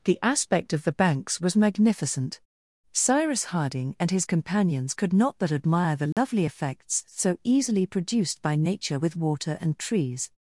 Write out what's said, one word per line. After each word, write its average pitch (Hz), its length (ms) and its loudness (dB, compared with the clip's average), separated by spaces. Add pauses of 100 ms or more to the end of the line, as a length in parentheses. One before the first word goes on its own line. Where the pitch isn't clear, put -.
The 180 200 0
aspect 208 500 0
of 151 100 -2
the 165 80 0
banks 151 480 0
was 175 160 0
magnificent. 208 840 2 (500)
Cyrus 285 540 0
Harding 139 540 -2
and 175 100 0
his 185 160 0
companions 165 720 0
could 180 180 -2
not 233 240 4
but 165 140 0
admire 160 440 2
the 143 120 -2
lovely 208 400 0
effects - 640 -6
so - 360 -2
easily 240 440 2
produced 196 560 -2
by 151 120 0
nature 156 440 -2
with 165 160 -2
water 156 440 -4
and 156 200 -2
trees. 131 500 -4 (220)